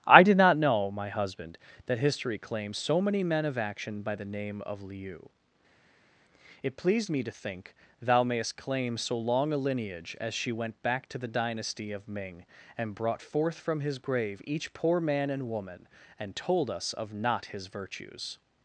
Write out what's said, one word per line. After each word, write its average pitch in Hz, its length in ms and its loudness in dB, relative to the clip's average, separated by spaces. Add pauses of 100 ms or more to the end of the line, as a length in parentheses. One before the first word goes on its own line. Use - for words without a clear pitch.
I 160 160 12
did 196 140 8
not 185 200 8
know, 113 340 2
my 101 180 -4
husband, 95 480 -4 (280)
that 123 140 0
history 135 380 0
claims 104 400 -6
so 160 240 2
many 202 220 0
men 160 220 0
of 139 120 -2
action 104 440 -6
by 104 140 -2
the 104 100 -8
name 104 400 -6
of 101 160 -8
Liu. 95 480 -12 (1300)
It 131 140 -4
pleased 208 320 0
me 139 140 0
to 110 80 -4
think 95 440 -10 (280)
thou 123 200 6
mayest 120 340 -2
claim 127 400 -4
so 120 200 -4
long 123 360 0
a 147 40 0
lineage, 113 640 -4
as 113 140 -6
she - 180 -4
went 113 300 -6
back 123 260 -2
to 131 100 -8
the 123 80 -6
dynasty 110 680 -4
of 101 160 -10
Ming 95 360 -8 (320)
and 110 180 -4
brought 110 260 -2
forth 160 380 -2
from 156 220 -2
his 139 180 -4
grave 113 460 -2
each 147 280 -6
poor 170 280 2
man 143 300 0
and 135 180 -4
woman 98 380 -6 (320)
and 101 160 -8
told 175 340 0
us 90 240 -6
of 107 200 -8
not 107 340 0
his 95 200 -10
virtues. - 720 -12 (260)